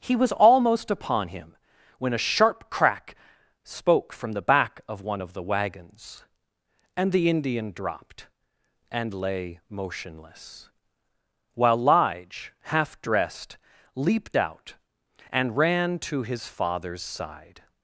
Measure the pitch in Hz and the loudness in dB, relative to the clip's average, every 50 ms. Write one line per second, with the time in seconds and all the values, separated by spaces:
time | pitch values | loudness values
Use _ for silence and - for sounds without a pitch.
0 | - - 254 220 254 - - - 202 226 254 262 240 233 233 226 - - 202 - | 0 0 2 2 2 0 6 8 8 10 10 8 6 2 2 0 0 -4 -4 -4
1 | - - 127 110 98 85 92 87 80 80 - _ _ _ _ _ _ _ _ _ | 0 0 0 0 0 -2 -6 -12 -14 -14 -20 _ _ _ _ _ _ _ _ _
2 | 131 127 120 113 - - - - 220 233 - - - _ - - 165 127 101 - | -2 -2 0 0 0 -2 4 4 4 4 4 -2 -14 _ -2 2 2 2 0 0
3 | _ - - _ - - _ _ _ _ _ _ _ - - - - 175 170 143 | _ -20 -20 _ -20 -20 _ _ _ _ _ _ _ -18 -18 -2 2 2 2 2
4 | - - - - - 110 107 104 92 - 135 143 123 110 _ - _ - 110 95 | 0 -4 -14 -12 -10 -8 -8 -4 2 4 4 4 4 0 _ -18 _ -12 -10 -8
5 | 95 104 104 98 92 87 87 98 87 92 101 101 101 101 - 95 87 85 - - | -6 -6 -4 -6 -6 -8 -8 -10 -4 -2 0 0 0 -4 -6 -12 -20 -20 -20 -20
6 | - - - - - _ _ _ _ _ _ _ _ _ _ _ _ _ _ - | -20 -20 -20 -20 -20 _ _ _ _ _ _ _ _ _ _ _ _ _ _ -2
7 | 190 196 175 190 170 170 165 160 139 139 120 117 110 107 87 - 98 87 80 - | 0 2 2 4 4 4 2 2 0 0 -2 -2 -4 -6 -8 -6 -6 -6 -6 -8
8 | - _ - - - _ _ _ _ _ _ _ _ _ _ _ _ _ - 120 | -16 _ -20 -20 -20 _ _ _ _ _ _ _ _ _ _ _ _ _ -6 -4
9 | 117 113 98 95 95 95 98 92 90 87 85 85 _ _ 104 101 95 90 87 - | -4 -4 -6 -4 -4 -4 -4 -4 -6 -8 -10 -14 _ _ -8 -8 -6 -6 -8 -10
10 | - 90 80 80 80 80 82 - - - - - - _ _ _ _ _ _ _ | -12 -14 -14 -16 -18 -20 -20 -20 -20 -20 -20 -20 -20 _ _ _ _ _ _ _
11 | _ _ _ _ _ _ _ _ _ _ _ 120 120 117 117 120 120 139 160 175 | _ _ _ _ _ _ _ _ _ _ _ 2 4 4 4 4 4 4 4 6
12 | 151 104 85 90 90 90 - - - - _ _ _ - 160 156 151 - - - | 4 0 -2 -8 -14 _ -18 -18 -18 -18 _ _ _ -2 0 0 -2 -2 -8 -12
13 | - 120 110 101 90 82 - - - - - - _ _ _ _ _ _ _ 131 | -4 0 2 2 2 0 -4 -14 -16 -18 -20 -20 _ _ _ _ _ _ _ -2
14 | 139 190 220 220 - - - 131 95 80 80 - _ - - _ _ _ _ _ | 0 0 0 0 -4 -2 -2 0 0 0 -6 -14 _ -20 -20 _ _ _ _ _
15 | _ _ _ _ - - - 131 131 123 107 131 156 170 175 175 175 175 175 170 | _ _ _ _ -16 -4 -2 -2 0 0 0 2 2 2 2 0 0 -2 -4 -6
16 | - - 151 135 117 110 127 120 - - - - 95 87 87 90 87 90 87 87 | -6 -6 -4 -4 -4 -4 -6 -8 -8 -14 -6 -4 -2 -2 0 -2 -2 -4 -4 -8
17 | - - - - 87 76 76 76 80 85 - - _ _ _ _ | -10 -12 -8 -8 -10 -10 -10 -16 -18 -20 -20 -20 _ _ _ _